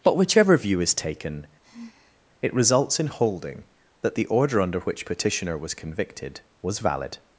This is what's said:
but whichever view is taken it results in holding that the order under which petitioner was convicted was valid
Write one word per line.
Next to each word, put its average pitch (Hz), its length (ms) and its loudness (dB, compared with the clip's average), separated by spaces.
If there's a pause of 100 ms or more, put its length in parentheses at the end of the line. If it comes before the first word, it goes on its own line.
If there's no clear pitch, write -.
but 175 140 4
whichever 190 400 6
view 101 240 0
is 85 120 2
taken 76 540 -6 (920)
it - 140 -2
results 127 440 4
in 156 100 -2
holding 90 560 -4 (360)
that - 140 -2
the 110 120 0
order 123 340 2
under 90 200 0
which - 280 -6
petitioner 87 520 -2
was 80 160 -8
convicted 80 680 -8 (220)
was 95 160 -4
valid 69 400 -2 (200)